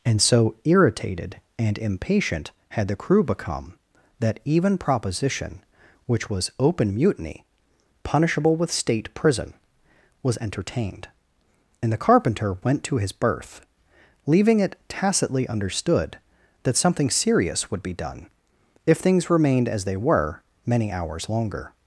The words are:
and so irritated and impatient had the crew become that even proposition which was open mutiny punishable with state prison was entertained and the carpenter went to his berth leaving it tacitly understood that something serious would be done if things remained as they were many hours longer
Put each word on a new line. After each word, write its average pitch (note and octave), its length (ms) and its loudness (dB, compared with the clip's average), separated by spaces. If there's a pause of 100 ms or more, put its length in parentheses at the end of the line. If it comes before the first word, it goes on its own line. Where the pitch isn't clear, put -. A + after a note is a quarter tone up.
and A2 180 2
so A2+ 420 4
irritated G#2 720 2 (220)
and A2 180 0
impatient G#2 720 -2 (180)
had G#2+ 180 -2
the G2 80 -2
crew G3+ 280 2
become E2+ 520 -6 (440)
that A2 260 0
even E3+ 320 2
proposition G2 880 -2 (420)
which A#2 240 -2
was F#2+ 300 -4
open B2+ 360 2
mutiny G#2+ 500 -2 (580)
punishable D#3+ 520 2
with E3 160 -2
state - 420 -2
prison G#2 400 0 (720)
was A#2+ 160 0
entertained G2+ 680 -6 (720)
and A2+ 100 0
the A2+ 60 -2
carpenter A2 680 2
went C#3+ 200 0
to - 140 -4
his G2+ 140 -2
berth - 500 -4 (640)
leaving G#3 340 4
it F#3+ 180 -2 (100)
tacitly C3 600 -2
understood G2+ 720 -2 (460)
that B2+ 140 2
something E3 320 2
serious C#3 640 0
would F#2+ 120 -6
be F#2 100 -6
done C#2+ 340 -10 (580)
if D#3+ 140 4
things F#3 320 2
remained C#3 380 4
as G#2 160 -4
they F#2+ 120 -2
were G2 460 0 (240)
many A#2 260 0
hours E2+ 360 -6
longer A2 440 -6 (140)